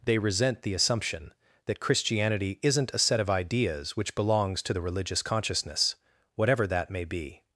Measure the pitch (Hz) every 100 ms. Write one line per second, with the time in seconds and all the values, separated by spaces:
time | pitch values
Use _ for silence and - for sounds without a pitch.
0 | - 113 104 92 131 120 107 92 - 117
1 | - 82 78 _ _ _ - 104 - 135
2 | - 110 107 107 98 98 147 139 131 -
3 | - 117 101 95 90 117 104 73 71 -
4 | 104 - 107 107 98 92 - 92 87 90
5 | 92 90 - 110 - 90 80 76 - -
6 | _ _ _ - 110 127 98 90 85 95
7 | 85 90 71 - _